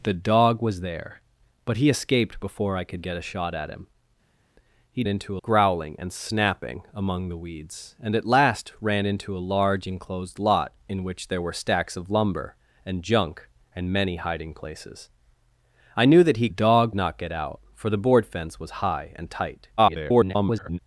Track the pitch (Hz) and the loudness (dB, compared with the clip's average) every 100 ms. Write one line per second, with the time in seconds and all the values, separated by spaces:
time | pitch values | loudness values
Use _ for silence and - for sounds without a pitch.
0 | 110 90 107 113 117 113 117 92 90 82 | -2 -2 2 6 6 4 -2 -4 -6 -8
1 | - - _ _ _ _ - 110 147 131 | -12 -18 _ _ _ _ -6 2 2 2
2 | - 127 110 - 98 - 101 92 87 90 | 0 0 0 -4 -10 -4 -2 -2 -6 -10
3 | 87 87 - 95 85 82 76 - 92 _ | -8 -8 -8 -6 -4 -4 -8 -10 -18 _
4 | _ _ _ _ _ _ _ _ _ - | _ _ _ _ _ _ _ _ _ -4
5 | 110 101 - 95 - 107 98 87 78 - | -2 -2 -4 -8 2 4 4 2 -6 -8
6 | 92 - - 107 104 90 60 62 - 104 | -10 -10 -4 0 0 0 -8 -10 -12 -6
7 | 98 90 92 85 85 80 78 - - _ | -4 -4 -6 -8 -10 -12 -14 -16 -18 _
8 | 110 110 107 127 139 107 - - 107 104 | -2 -2 2 4 4 0 -12 -6 -2 0
9 | 101 101 - 92 90 98 98 98 92 92 | 0 -2 -6 -8 -2 2 2 0 -4 -10
10 | - 92 90 - 104 95 69 _ - 95 | -8 -8 -8 -2 2 2 0 _ -8 -6
11 | 92 90 - 92 87 - - 92 87 92 | -6 -8 -6 -4 -4 -6 -2 0 -2 -8
12 | 87 107 107 80 65 _ _ _ 92 92 | -2 0 2 -2 -8 _ _ _ -8 -8
13 | 87 113 80 - - _ _ 90 90 98 | 0 0 0 -6 -20 _ _ -8 -2 0
14 | 95 85 87 82 80 78 78 78 - - | 0 -2 -6 -6 -8 -12 -14 -14 -16 -18
15 | - _ _ _ _ _ _ _ _ - | -20 _ _ _ _ _ _ _ _ 4
16 | 127 170 165 110 117 90 110 117 117 98 | 8 10 8 4 0 2 6 6 4 0
17 | 87 - 85 82 71 - _ - 110 101 | -4 -4 -8 -6 -8 -10 _ -8 -2 0
18 | 120 123 107 90 80 - 80 - 98 78 | 4 4 4 -8 -8 -10 -12 -4 -2 -2
19 | 80 - 87 - 82 - - - 107 85 | -8 -14 -12 -6 -8 -8 -6 4 4 4
20 | 76 120 98 101 98 113 - 87 | 2 4 4 2 2 0 -4 -8